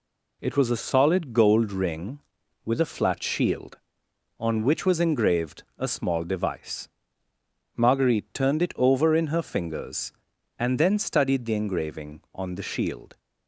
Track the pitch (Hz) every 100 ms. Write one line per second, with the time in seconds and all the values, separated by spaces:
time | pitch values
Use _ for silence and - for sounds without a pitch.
0 | _ _ _ _ 131 143 120 120 - 131
1 | 147 180 147 117 107 110 110 95 92 78
2 | 98 143 _ _ _ _ - 117 160 -
3 | 98 87 - - 117 85 - - _ _
4 | _ _ _ _ 113 113 110 156 185 165
5 | 170 131 104 87 82 - _ _ 127 -
6 | 101 82 85 92 90 69 - - - _
7 | _ _ _ _ _ _ _ - 120 135
8 | 131 110 - - 135 151 175 - 127 131
9 | 160 160 156 165 - - 85 78 64 -
10 | - _ _ _ _ - 123 127 175 202
11 | - 160 135 135 113 107 104 90 78 78
12 | 73 78 _ - 92 90 - - 92 62
13 | 57 - _ _